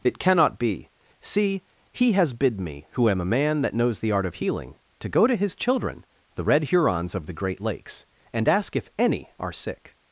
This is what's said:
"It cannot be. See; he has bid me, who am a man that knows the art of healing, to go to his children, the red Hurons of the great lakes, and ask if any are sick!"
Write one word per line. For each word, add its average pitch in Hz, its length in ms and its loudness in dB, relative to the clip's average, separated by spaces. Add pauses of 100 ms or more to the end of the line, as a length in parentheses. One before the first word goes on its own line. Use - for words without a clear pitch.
"It 127 160 0
cannot 180 380 4
be. 98 320 -2 (300)
See; 196 440 0 (280)
he 247 220 2
has 175 200 2
bid 120 260 0
me, 73 320 -8
who 117 180 2
am 95 120 2
a 87 40 -2
man 147 360 0
that 123 120 -2
knows 117 260 0
the 110 120 -2
art 98 140 0
of 87 120 -6
healing, 87 400 -4 (240)
to 107 100 -6
go 196 180 4
to 254 80 2
his 190 200 -2
children, 123 500 -2 (300)
the 92 80 -4
red 135 220 2
Hurons 101 500 2
of 80 120 -4
the 87 60 -8
great 92 280 -4
lakes, - 440 -6 (280)
and 113 140 0
ask 190 300 0
if - 200 -4
any 151 420 0
are 90 120 -4
sick!" - 440 -10 (160)